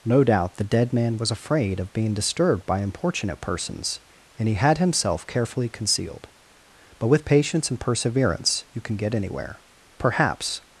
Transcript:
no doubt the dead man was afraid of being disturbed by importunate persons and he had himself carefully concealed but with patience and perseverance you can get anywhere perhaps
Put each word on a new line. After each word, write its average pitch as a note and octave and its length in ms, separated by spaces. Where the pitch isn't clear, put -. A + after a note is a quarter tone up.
no B2 200
doubt G2 320
the - 80
dead A#2 300
man A#2 240
was A2 120
afraid G#2+ 500
of F#2+ 140
being A2 220
disturbed A2 500
by F#2 160
importunate G2+ 580
persons - 600
and A2 80
he A2 80
had D3 240
himself D#3 480
carefully A#2+ 420
concealed - 580
but - 80
with C#3 180
patience D3 460
and A#2+ 100
perseverance A#2+ 960
you A#2 80
can A2 140
get G#2 180
anywhere F#2+ 480
perhaps - 600